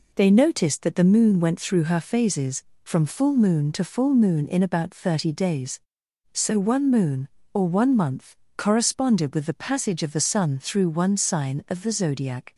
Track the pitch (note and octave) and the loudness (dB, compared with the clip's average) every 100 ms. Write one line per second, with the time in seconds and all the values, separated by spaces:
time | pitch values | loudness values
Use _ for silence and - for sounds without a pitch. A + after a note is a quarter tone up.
0 | _ - G3 G#3 D#4 - D#3+ - E3+ F3 | _ 2 6 6 4 2 -2 -2 -4 2
1 | F3+ G#3+ A3 F#3 E3+ E3+ - F3+ D#3 E3+ | 4 6 4 2 0 -2 -2 -2 0 -2
2 | - A#3+ A3+ D3+ C3+ C3+ - - - E3+ | -2 -2 0 -2 -6 -6 -14 -20 -4 -2
3 | D3+ - C#4 C#4 G#3 D#3+ D3 D#3 F3+ - | -2 0 0 2 2 2 0 -4 -6 -2
4 | C4+ C4 G3+ D#3+ D3 F3+ F#3+ E3+ E3 - | 2 4 4 2 0 -2 0 -2 -4 -6
5 | F#3 D#3 E3 D3+ F#3 D3 B2+ - _ _ | -4 -2 -2 -2 -4 -4 -6 -12 _ _
6 | _ _ _ - - G#3+ F#3+ C4+ C#4 B3 | _ _ _ -6 -2 0 0 0 2 2
7 | E3 C3+ C#3 - - G3+ F3+ F#3 B3+ B3 | 2 -2 -8 -14 -10 -4 0 2 2 2
8 | D3+ C3 - _ _ - G3 A3 - - | 0 -4 -12 _ _ -6 0 2 0 -2
9 | C4 G3+ D3 D#3 D3 - - C4+ - E3+ | 0 2 0 -2 -4 -8 -4 -4 -2 -4
10 | D#3 D3+ - G#3+ E3 C3+ - G3+ F3+ D#3+ | -4 -2 -2 0 0 -2 -4 0 0 0
11 | F#3 G3+ - E3+ C3+ C#3 - F3 A3 G#3 | 0 0 -2 -2 -2 -6 -6 -6 -4 -2
12 | E3+ C#3 C3+ B2 - | -2 -2 -6 -8 -12